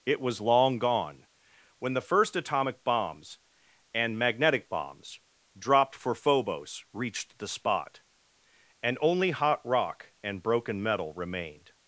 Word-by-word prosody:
It - - +2
was 120 -5 -3
long 120 +3 +5
gone, 95 - -1 0.5
when 130 +1 -3
the 130 - 0
first 210 - +3
atomic 135 -7 -1
bombs 120 -2 -2 0.6
and 115 -1 0
magnetic 125 +2 +3
bombs - - -8 0.4
dropped 135 +6 +4
for 120 -2 -3
Phobos 135 +1 0
reached 115 0 -6
the - - -8
spot, - - -2 0.8
and 120 +2 0
only 180 +4 +3
hot 150 -1 +2
rock 125 +1 -1
and 100 -3 -6
broken 115 -3 -1
metal 105 -7 -1
remained. 90 -3 -8
120 Hz, 130 wpm, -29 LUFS, 110-135 Hz, 0.8 s, long